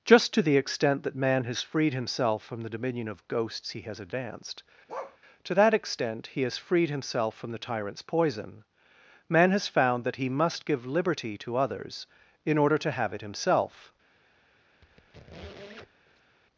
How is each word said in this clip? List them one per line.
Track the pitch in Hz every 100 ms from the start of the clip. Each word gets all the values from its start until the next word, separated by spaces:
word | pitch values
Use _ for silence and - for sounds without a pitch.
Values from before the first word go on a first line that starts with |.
Just | - 226 -
to | -
the | 156 139
extent | - - 147 139
that | 147
man | 135 135 131
has | 120 120
freed | - 156 156
himself | 131 117 - 120 110
from | - 117
the | 113
dominion | 110 127 120 110
of | 95 -
ghosts | 123 117 - -
he | 117
has | 101 104
advanced; | 95 123 120 - - - _ _ _ - - _ - _
to | -
that | 180 214
extent | 214 - - 120 113 -
he | -
has | 127 -
freed | - 175 165
himself | 143 - 131 110 -
from | 117
the | 113
tyrant's | - 113 101 -
poison. | - 165 165 107 92 101 _ _ _ _ _ - _
Man | 160 185
has | 196 -
found | - 127 123 123
that | 120
he | 131
must | 135 165 -
give | - 139 123
liberty | 151 185 156 120 104
to | - 120
others | 131 98 - - - _ _ _ -
in | 151
order | 147 151
to | -
have | 120 107
it | 101
himself. | 104 101 185 151 98 - - _ _ _ _ _ _ _ _ _ _ _ _ - - - 190 - 202 214 - _ _ _ _ _ _